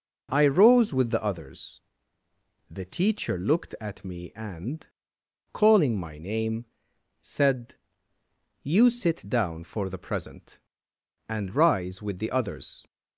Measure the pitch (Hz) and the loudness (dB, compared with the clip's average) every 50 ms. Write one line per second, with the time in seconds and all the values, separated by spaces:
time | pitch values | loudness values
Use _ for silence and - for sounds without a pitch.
0 | _ _ _ _ _ - 135 143 151 143 135 165 202 240 247 247 226 190 143 131 | _ _ _ _ _ -2 2 4 4 4 6 6 8 8 8 6 4 2 2 0
1 | 123 117 113 110 - 107 92 82 73 67 - - - - - - _ _ _ _ | 0 2 0 0 0 -2 -2 -4 -8 -12 -14 -14 -16 -16 -16 -20 _ _ _ _
2 | _ _ _ _ _ _ _ _ _ _ _ _ _ _ 85 95 90 - - - | _ _ _ _ _ _ _ _ _ _ _ _ _ _ -10 -10 -8 -8 -2 0
3 | 175 110 107 - - - 101 87 90 110 151 175 - - - - 107 104 98 - | 0 0 0 -2 -2 -4 -2 -2 0 0 0 0 -2 -10 -12 -8 -8 -8 -8 -8
4 | - 95 90 87 87 - _ 107 110 104 90 82 87 117 151 156 - _ _ _ | -10 -8 -8 -8 -10 -10 _ -10 -10 -8 -8 -6 -6 -6 -8 -8 -12 _ _ _
5 | _ _ _ _ _ _ _ _ _ _ - - 208 214 220 202 156 127 113 98 | _ _ _ _ _ _ _ _ _ _ -2 2 4 6 6 6 4 2 0 -2
6 | 87 78 76 76 80 92 110 113 113 113 113 117 120 _ _ _ _ _ _ _ | -4 -6 -10 -10 -6 -4 -2 0 0 0 -2 -4 -6 _ _ _ _ _ _ _
7 | _ _ _ _ _ - - - 143 139 131 123 120 - - _ _ _ _ _ | _ _ _ _ _ -14 0 2 2 2 2 0 -8 -16 -20 _ _ _ _ _
8 | _ _ _ _ _ _ _ _ _ _ _ _ _ 139 156 202 240 247 240 - | _ _ _ _ _ _ _ _ _ _ _ _ _ 0 4 4 4 4 2 2
9 | - 170 160 - - 101 127 120 98 85 82 80 87 - - 110 98 95 90 90 | 0 0 0 0 -4 -2 0 0 0 0 -2 -8 -10 -6 -4 -4 -2 -2 -4 -8
10 | - - 107 95 82 - 71 - _ - - _ _ _ _ _ _ _ _ _ | -6 -4 -4 -4 -4 -6 -14 -16 _ -20 -20 _ _ _ _ _ _ _ _ _
11 | _ _ _ _ _ - 113 107 101 92 101 135 160 165 120 95 90 92 95 - | _ _ _ _ _ -6 -4 -4 -4 -2 2 2 4 4 2 0 -2 -6 -8 -6
12 | 107 104 95 90 107 110 - 131 113 98 80 69 - - - - - _ _ _ | -6 -6 -4 -4 -4 -2 -2 -2 -2 -2 -6 -8 -10 -14 -14 -18 -20 _ _ _
13 | _ _ _ | _ _ _